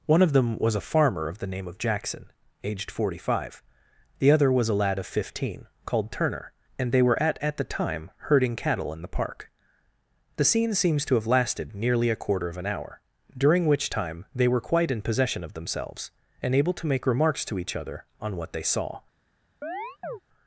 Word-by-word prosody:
One 160 +4 +7
of 165 -6 +3
them 120 -5 +3
was 110 -1 +1
a 105 - -1
farmer 140 - +2
of 80 +5 -7
the 100 -3 -6
name 95 0 -6
of 90 +1 -10
Jackson, - - -3 0.3
aged 100 0 -4
forty 100 -6 -3
five; - - -3 0.6
the 140 - +6
other 145 -3 +6
was 125 -3 +3
a 110 - +1
lad 100 -1 +1
of 95 - -4
fifteen, - - -4 0.2
called - - -1
Turner: - - -3 0.3
and 125 -1 -1
they 130 0 +5
were 120 -1 +4
at 160 0 +2
at 150 0 -2
the 140 - 0
time 80 - -4
herding 130 -5 +3
cattle 120 - -2
in 80 +1 -11
the 90 - -12
park. - - -5 0.9
The 145 - +3
scene 230 +3 +4
seems 165 -7 +3
to 130 - +3
have 110 -2 0
lasted 125 -2 +1
nearly 120 +2 +2
a 115 - +2
quarter 95 -5 -2
of 85 +1 -8
an 90 - -7
hour, 100 0 -5 0.4
during 155 +6 +4
which 145 -1 +3
time 85 +2 -4
they 125 -1 +3
were 125 0 +2
quite 170 +6 +2
in 115 -6 -2
possession 115 -4 0
of 85 - -10
themselves, 80 +1 -6 0.3
and 130 +1 0
able 145 +7 +3
to 165 - -6
make 135 -3 0
remarks 140 +4 +2
to 100 - -4
each 90 - -4
other - - -8
on 105 -2 -5
what 85 -2 -7
they - - -5
saw. - - 0
120 Hz, 200 wpm, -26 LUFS, 100-145 Hz, 0.9 s, One